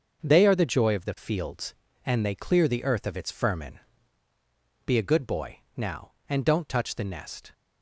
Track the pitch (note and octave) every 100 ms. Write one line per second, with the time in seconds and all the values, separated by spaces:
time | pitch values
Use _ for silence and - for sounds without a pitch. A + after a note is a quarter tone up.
0 | _ _ C#3+ D#3 G3+ F#3 E3 C3+ A2+ G2+
1 | - - - G2+ D2+ - - _ _ _
2 | - B2 G#2 G2+ - F3+ D#3 A#2+ C#3 A2+
3 | G#2 F2 - - A2+ F2 C#2+ - _ _
4 | _ _ _ _ _ _ _ _ - A#2+
5 | F#2+ D#3 B2+ F2 B1+ - _ - G#2+ D#2+
6 | - _ _ C#3 C3 D#3+ E3 B2 - -
7 | G2 E2 - - - _ _ _